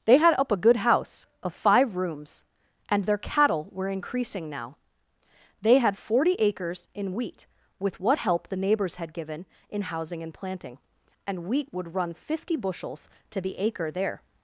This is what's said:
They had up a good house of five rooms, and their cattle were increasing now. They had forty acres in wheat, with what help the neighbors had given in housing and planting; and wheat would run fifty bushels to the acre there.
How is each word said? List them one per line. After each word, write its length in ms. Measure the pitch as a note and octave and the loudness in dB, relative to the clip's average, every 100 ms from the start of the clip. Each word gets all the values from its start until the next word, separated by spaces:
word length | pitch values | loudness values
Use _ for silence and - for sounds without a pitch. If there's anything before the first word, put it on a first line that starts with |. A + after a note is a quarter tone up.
They 120 | - C#4+ | 6 6
had 180 | E4 D4 | 6 4
up 140 | F#3+ | 0
a 60 | F#3+ | 4
good 200 | G#3 A#3+ | 4 4
house 500 | A3+ D#3 - - - _ | 4 2 2 -4 -6 _
of 100 | F3+ | -8
five 440 | - G#3 G#3+ C4 F3+ | 0 4 4 4 0
rooms, 480 | F3+ D3 D3 - _ _ _ _ - | -4 -4 -6 -6 _ _ _ _ -2
and 160 | G#3 | -2
their 140 | F#3+ G#3 | 0 -2
cattle 500 | - - C#4+ D#3+ F3 | -2 2 2 2 -4
were 180 | F#3 F#3+ | -6 -4
increasing 640 | G3 - B3 A#3+ G3 D#3 | -4 -4 -4 -2 -4 -6
now. 260 | C#3+ A#2+ D3+ _ _ _ _ _ _ _ _ | -8 -10 -14 _ _ _ _ _ _ _ _
They 160 | G#3+ C4 | 4 6
had 180 | A#3 G3+ | 6 0
forty 380 | - A3+ D#4+ F4+ | 0 2 4 4
acres 500 | G#3+ G3+ E3+ F3 - | 0 0 -6 -6 -10
in 200 | G#3 G3 | -6 -4
wheat, 320 | F#3 A#3 - - _ _ _ | -4 -6 -8 -20 _ _ _
with 200 | G3 - | -6 -2
what 200 | F#3+ C4 | 0 0
help 320 | A3 F3 - | 0 -2 -2
the 140 | F#3+ | -4
neighbors 340 | G3 G#3 F#3 - | 0 0 0 -4
had 160 | E3 | -8
given 340 | E3 D#3 D#3 F#3+ _ _ | -8 -8 -10 -12 _ _
in 120 | G#3 | -6
housing 380 | F3 E3 E3 E3+ | -4 -4 -4 -6
and 140 | E3 | -8
planting; 440 | - F#3 F#3+ B2+ B2 _ _ _ _ - | -8 -8 -8 -10 -14 _ _ _ _ -8
and 180 | F#3 E3+ | -6 -2
wheat 220 | C4+ - | -2 -2
would 240 | F#3 E3+ | -8 -4
run 180 | F3+ E3+ | -4 -4
fifty 440 | E3+ - D#4 - D#4 | -6 -6 -6 -4 -4
bushels 520 | F#3+ F3+ C3 C#3+ - _ _ | -2 -4 -8 -8 -12 _ _
to 100 | G3 | -6
the 160 | F3+ - | -6 -2
acre 320 | G#3 A3 D#3+ | -4 -2 -6
there. 320 | F3 F#3 G2 _ _ | -2 -4 -6 _ _